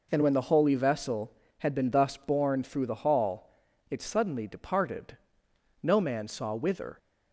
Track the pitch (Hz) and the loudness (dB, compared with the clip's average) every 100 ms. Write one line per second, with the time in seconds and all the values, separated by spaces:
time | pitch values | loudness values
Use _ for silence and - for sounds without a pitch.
0 | _ 151 147 135 123 156 151 135 131 147 | _ 2 4 2 4 4 4 4 2 0
1 | - 110 110 _ _ _ 151 139 127 139 | -4 -6 -6 _ _ _ -4 0 2 2
2 | 139 - - 143 143 135 127 143 123 107 | 2 -2 -2 0 2 -2 -4 -4 -4 -2
3 | 147 143 104 92 _ _ _ _ _ 135 | 2 2 2 -2 _ _ _ _ _ -10
4 | - 208 214 127 107 - - 190 160 110 | -2 -2 -2 -4 -8 -12 -2 -2 -2 -6
5 | - - _ _ _ _ _ _ 147 214 | -12 -20 _ _ _ _ _ _ 2 2
6 | 165 113 107 - 113 113 160 185 62 - | 2 -4 -8 -8 -6 -2 -2 -4 -8 -12
7 | _ _ _ | _ _ _